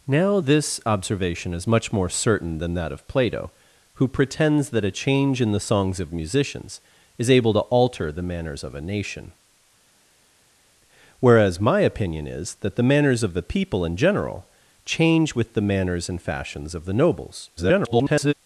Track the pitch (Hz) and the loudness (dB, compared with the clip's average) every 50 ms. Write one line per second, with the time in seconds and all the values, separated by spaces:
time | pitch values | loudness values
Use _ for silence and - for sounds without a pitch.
0 | _ 131 135 151 180 202 202 196 160 131 147 151 147 - - - - 113 107 101 | _ 0 2 2 2 4 2 2 4 4 4 4 2 -2 -6 -4 0 0 0 0
1 | 87 - 113 90 95 87 85 - - 92 87 85 90 113 117 113 - - - 101 | 0 -4 -2 -2 0 -2 -2 -4 -6 -6 -6 -4 0 2 2 2 2 0 -2 0
2 | 92 87 - - - 123 107 - - 85 80 78 87 85 85 87 82 76 69 71 | 0 0 -2 -2 2 2 2 2 0 -6 -6 -4 -4 -4 -4 -4 -4 -4 -8 -10
3 | _ - - 139 127 101 71 57 50 - _ _ _ _ _ _ _ _ _ - | _ -4 -2 0 0 0 -2 -6 -8 -10 _ _ _ _ _ _ _ _ _ -2
4 | 139 120 - - 139 - - - 156 151 151 147 139 - 117 110 101 98 95 - | -2 0 2 0 -2 -2 2 0 2 4 4 2 0 0 -2 0 0 0 -4 -2
5 | - 139 135 139 139 139 135 120 123 107 104 98 - - 113 101 98 95 90 92 | -2 0 2 2 2 0 0 0 0 0 0 -2 0 0 0 0 2 0 -2 -4
6 | 90 73 85 85 80 78 - 139 139 - - - - - - - _ _ _ _ | -6 -6 -6 -6 -6 -2 0 -2 -2 -2 -6 -12 -14 -14 -18 -18 _ _ _ _
7 | _ _ _ - 117 120 131 127 113 113 104 104 - - 123 123 123 123 - - | _ _ _ -4 2 4 4 6 6 4 2 2 2 2 2 2 2 2 0 -4
8 | 95 78 73 87 90 90 87 85 82 80 71 67 - 67 62 71 73 90 104 104 | -6 -6 -4 -6 -6 -6 -6 -6 -6 -8 -8 -10 -12 -12 -12 -10 -8 -6 -6 -6
9 | 95 - - - - 90 - _ _ _ _ _ _ _ _ _ _ _ _ _ | -6 -6 -10 -14 -16 -18 -20 _ _ _ _ _ _ _ _ _ _ _ _ _
10 | _ _ _ _ _ _ _ _ _ _ _ _ _ _ _ _ _ _ _ _ | _ _ _ _ _ _ _ _ _ _ _ _ _ _ _ _ _ _ _ _
11 | - _ _ _ - 123 117 113 104 95 87 85 104 123 175 208 180 120 - - | -20 _ _ _ 6 8 8 8 6 4 2 2 0 2 4 4 2 0 0 -2
12 | 110 87 80 78 76 67 64 69 85 - - _ - 101 - - 123 127 143 147 | -4 -4 -4 -6 -6 -8 -8 -8 -10 -10 -10 _ -8 -4 -2 0 2 4 4 4
13 | 147 139 127 113 113 95 82 92 - - - 196 190 - - 95 85 82 85 92 | 4 4 2 2 0 -2 -2 -4 -6 -4 -4 -4 -2 -2 -2 -2 -2 -2 -2 0
14 | 135 185 208 135 80 60 50 - - _ _ _ _ _ _ _ _ - - - | 0 0 0 0 -4 -6 -8 -12 -16 _ _ _ _ _ _ _ _ -8 -2 2
15 | 165 165 165 160 160 147 - 120 110 - - 110 101 101 98 98 92 92 87 87 | 2 4 4 4 2 0 0 -2 -4 -2 -2 -2 0 2 2 2 0 0 -2 -4
16 | 82 - 92 87 - - 80 67 - - - 73 71 78 85 82 78 92 98 113 | -4 -6 -8 -8 -6 -6 -8 -6 -8 -10 -12 -12 -12 -10 -10 -10 -6 -2 0 2
17 | 156 175 101 71 65 50 - - - - _ - 87 - 175 208 160 - 117 117 | 2 2 2 -2 -8 -14 -16 -18 -18 -16 _ -4 0 2 2 2 0 0 0 0
18 | 135 143 156 147 139 143 147 _ _ | 2 2 0 0 0 0 -2 _ _